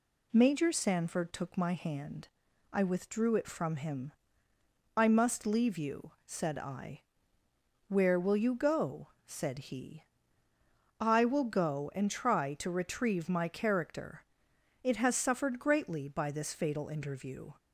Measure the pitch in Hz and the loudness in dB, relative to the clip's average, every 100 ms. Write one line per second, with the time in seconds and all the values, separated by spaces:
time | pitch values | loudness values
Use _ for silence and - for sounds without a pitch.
0 | _ _ _ 226 254 294 339 - - 180 | _ _ _ 6 6 6 0 2 0 0
1 | 165 180 170 - 175 - 175 180 170 143 | 0 -4 -4 -6 -6 -2 -2 -2 -4 -8
2 | 151 156 - _ _ _ _ 208 190 180 | -8 -12 -16 _ _ _ _ -2 0 -2
3 | - 214 233 214 - - 165 156 156 139 | -4 -2 2 2 -2 -6 -4 -4 -4 -6
4 | 135 _ _ _ _ _ _ _ _ - | -8 _ _ _ _ _ _ _ _ 2
5 | 220 220 240 - 214 220 240 165 143 - | 6 6 4 0 0 2 2 0 -6 -6
6 | 160 _ - - 165 143 139 127 - 135 | -12 _ -16 -4 -4 -4 -8 -10 -12 -14
7 | _ _ _ _ _ _ _ _ _ 196 | _ _ _ _ _ _ _ _ _ 4
8 | 185 180 185 208 240 247 294 311 160 143 | 4 4 2 2 2 2 2 2 0 -4
9 | 143 _ - - 151 131 - 131 135 160 | -14 _ -16 -6 -6 -6 -10 -12 -12 -16
10 | _ _ _ _ _ _ _ _ _ _ | _ _ _ _ _ _ _ _ _ _
11 | 220 226 240 285 240 202 165 143 143 - | 4 4 6 2 2 2 2 0 -4 -2
12 | 202 - 247 196 139 147 185 175 175 - | -2 0 2 2 0 -4 -4 -4 -4 -2
13 | 240 185 160 180 170 - 226 190 147 - | 0 0 0 -2 -2 -2 0 0 -2 -10
14 | - - _ _ _ _ _ _ 254 214 | -12 -16 _ _ _ _ _ _ -2 2
15 | 247 240 - 247 277 247 294 302 - 160 | 2 2 0 0 -2 -2 2 2 0 -6
16 | 139 170 147 147 151 - 160 147 147 151 | -4 -4 -4 -4 -8 -2 -2 -2 -6 -6
17 | 143 135 135 131 160 - _ | -6 -8 -10 -10 -14 -18 _